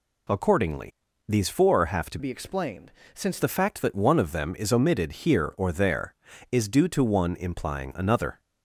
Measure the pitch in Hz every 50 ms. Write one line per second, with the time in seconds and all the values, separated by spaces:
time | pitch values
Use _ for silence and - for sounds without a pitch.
0 | _ _ _ _ _ - - 98 - 214 202 156 101 82 73 65 55 - _ _
1 | _ _ _ _ _ - 104 107 95 - - - 185 190 160 98 - - 104 87
2 | 160 - - 156 139 135 117 - - - - 190 180 135 95 - 80 - _ _
3 | - - _ - - 196 175 - - 135 - - 185 208 _ - - 123 - 98
4 | 101 127 165 160 98 76 73 80 73 78 90 - 104 95 123 120 131 170 165 98
5 | 85 73 76 - - - 139 92 76 - - - 95 90 82 85 98 95 73 55
6 | - - _ _ _ - - - - _ - 123 110 101 101 139 170 180 - 156
7 | 135 113 101 98 87 87 87 - 87 90 85 - - 78 71 69 65 67 - -
8 | 92 98 117 - 85 64 - _ _ _ _ _